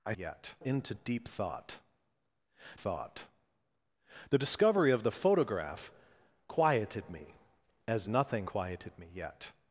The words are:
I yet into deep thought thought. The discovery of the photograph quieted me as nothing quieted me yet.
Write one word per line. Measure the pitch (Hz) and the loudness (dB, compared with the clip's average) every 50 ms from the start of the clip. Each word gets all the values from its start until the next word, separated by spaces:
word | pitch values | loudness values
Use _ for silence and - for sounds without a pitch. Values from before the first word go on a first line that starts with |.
| _ | _
I | - - | -4 -4
yet | 92 90 80 76 - - - - | -4 -6 -8 -8 -10 -14 -16 -14
into | _ - 131 135 139 131 - | _ -2 -2 -2 -2 -2 -4
deep | 107 - _ - 120 117 120 - | -10 -8 _ -4 -4 -4 -4 -8
thought | - - 101 87 67 - - - - - _ _ _ _ _ _ _ _ _ _ _ _ _ _ _ _ - - - | -6 -4 -4 -4 -4 -8 -10 -14 -16 -18 _ _ _ _ _ _ _ _ _ _ _ _ _ _ _ _ -20 -20 -18
thought. | - - 104 87 71 58 - _ - - - _ _ _ _ _ _ _ _ _ _ _ _ _ _ _ _ - - - - | -6 -4 -4 -4 -4 -6 -10 _ -16 -16 -16 _ _ _ _ _ _ _ _ _ _ _ _ _ _ _ _ -20 -20 -2 0
The | 143 135 | 2 2
discovery | 139 - - - 208 220 214 196 165 135 | 2 0 2 4 6 6 6 6 6 6
of | 127 117 110 | 6 4 2
the | 117 | 0
photograph | - - - 185 202 180 143 - 107 87 78 73 73 - - - - - - _ _ _ _ _ _ _ _ | 0 4 4 4 6 6 4 2 0 -4 -2 -6 -8 -10 -12 -18 -20 -20 -20 _ _ _ _ _ _ _ _
quieted | - - - 160 156 143 113 107 - - 107 - - | -4 2 4 4 6 4 4 0 -2 -6 -10 -8 -8
me | 87 78 76 - - - _ _ _ _ _ _ _ _ _ | -14 -14 -14 -18 -20 -20 _ _ _ _ _ _ _ _ _
as | - 113 110 92 | -2 -2 -2 0
nothing | 101 110 127 135 - - 110 95 | 2 2 2 2 2 -2 -4 -4
quieted | 90 - 104 90 92 90 - - 87 - | -4 -4 -4 -4 -4 -6 -8 -10 -14 -14
me | - 85 85 87 | -16 -18 -14 -10
yet. | 92 82 78 - _ - - - _ _ _ | -10 -10 -10 -10 _ -14 -14 -14 _ _ _